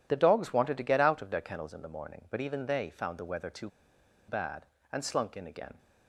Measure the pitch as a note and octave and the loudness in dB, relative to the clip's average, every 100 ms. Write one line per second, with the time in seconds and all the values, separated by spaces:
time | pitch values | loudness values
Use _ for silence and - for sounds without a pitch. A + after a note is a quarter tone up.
0 | _ C#3 E3 A3+ F3+ B2 B2 C3 B2 C3+ | _ 6 8 6 4 2 2 -2 2 6
1 | D3 D3+ F#2+ F#2 - F2 D#2 - D#2+ D#2 | 6 4 -2 -4 -4 -8 -8 -10 -10 -10
2 | D2+ - - A#2 C#3 C#3 C3 C#3+ F2+ - | -10 -14 -8 -6 -4 -4 -2 -2 -2 -4
3 | F2+ E2+ F2 F2 F2 - G#2+ _ _ _ | -6 -6 -6 -6 -6 -10 -12 _ _ _
4 | _ _ - A2 D#2+ D2 _ _ _ C#3+ | _ _ -6 -4 -4 -8 _ _ _ -8
5 | C#3 D3 A2 G2+ E2+ D#2 - - _ _ | -2 -2 -2 -6 -12 -12 -14 -16 _ _